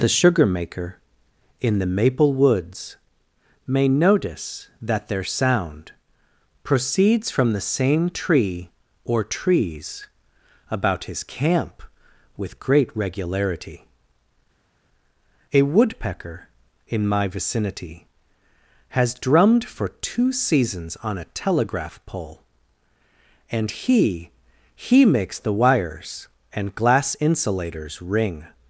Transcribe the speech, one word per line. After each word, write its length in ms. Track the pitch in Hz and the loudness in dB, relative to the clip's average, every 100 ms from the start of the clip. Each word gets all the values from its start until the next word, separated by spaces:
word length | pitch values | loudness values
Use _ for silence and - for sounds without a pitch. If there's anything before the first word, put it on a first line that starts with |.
The 80 | 113 | 2
sugar 380 | - 180 175 117 | 4 4 6 2
maker 500 | 90 85 - 87 - _ _ _ _ _ _ | 2 -4 -8 -10 -12 _ _ _ _ _ _
in 160 | 120 104 | -2 0
the 80 | |
maple 480 | 90 92 120 127 147 | 0 2 0 2 0
woods 640 | 135 139 104 85 90 - - _ _ _ _ _ _ - | 4 4 4 -2 -16 -18 -20 _ _ _ _ _ _ -4
may 200 | 135 139 | 0 2
notice 800 | 135 175 208 101 76 - - - _ | 4 4 2 0 -10 -14 -14 -18 _
that 280 | 110 107 - | -2 -2 -2
their 140 | 98 | -4
sound 680 | 90 - 131 123 82 76 78 - _ _ _ _ _ _ | -4 -2 0 0 -2 -10 -18 -20 _ _ _ _ _ _
proceeds 680 | - 131 - - 202 233 - | -2 0 0 2 4 2 0
from 240 | - 120 | 0 0
the 80 | 104 | 0
same 480 | - - 131 156 170 | -4 -2 0 2 0
tree 640 | - - 151 101 87 90 _ _ _ | -4 2 2 2 -4 -12 _ _ _
or 220 | - 117 | -4 -2
trees 840 | 104 - - 175 92 78 - - - _ _ _ _ _ _ | -2 -4 0 2 0 -6 -12 -16 -18 _ _ _ _ _ _
about 360 | 104 101 90 | -2 -2 -2
his 180 | - 87 | -6 -10
camp 580 | - - 147 175 82 - - _ _ _ _ - | -12 -4 0 0 -2 -12 -20 _ _ _ _ -10
with 220 | 95 - | -10 -8
great 360 | - 143 127 | 2 2 2
regularity. 920 | 107 98 98 87 95 98 85 - - _ _ _ _ _ _ _ _ _ _ _ _ _ _ _ _ _ | -2 -4 -4 -4 -2 -2 -4 -10 -16 _ _ _ _ _ _ _ _ _ _ _ _ _ _ _ _ _
A 80 | 139 | 2
woodpecker 880 | 139 170 233 - 101 87 87 82 - _ _ _ _ | 4 4 4 0 -6 -6 -12 -14 -18 _ _ _ _
in 220 | 110 104 | -2 2
my 200 | 101 101 | 2 0
vicinity 800 | 92 - 117 104 - 85 82 _ _ _ _ _ _ _ _ _ | -2 -4 -2 -4 -6 -12 -14 _ _ _ _ _ _ _ _ _
has 260 | 135 123 | -2 0
drummed 500 | - 127 156 202 233 | -2 2 4 6 4
for 240 | - - 98 | 0 -6 -6
two 460 | _ - - 254 | _ -8 -2 -2
seasons 640 | 254 - 147 117 90 82 - | -2 0 0 0 -4 -10 -8
on 140 | 110 95 | -6 -6
a 140 | 82 | -8
telegraph 680 | - 196 165 104 92 80 - | -6 -2 0 -2 -4 -8 -14
pole, 380 | - 92 80 76 _ _ _ _ _ _ _ _ _ _ _ | -12 -10 -10 -14 _ _ _ _ _ _ _ _ _ _ _
and 200 | 113 107 | -4 -4
he 600 | - - 254 127 87 82 _ _ _ _ | -4 2 4 2 0 -10 _ _ _ _
he 320 | _ - 262 247 | _ 2 6 6
makes 320 | 123 92 - | 4 0 -4
the 160 | 113 | -2
wires 720 | 104 123 127 85 76 - - - _ _ | 2 4 4 0 -8 -16 -16 -18 _ _
and 220 | - 101 | -8 -6
glass 420 | - 117 131 139 - | 0 2 4 0 -2
insulators 800 | 151 165 113 95 85 80 76 - | 0 0 -2 -4 -4 -8 -12 -12
ring. 420 | 90 107 107 80 80 _ | -2 0 0 -4 -14 _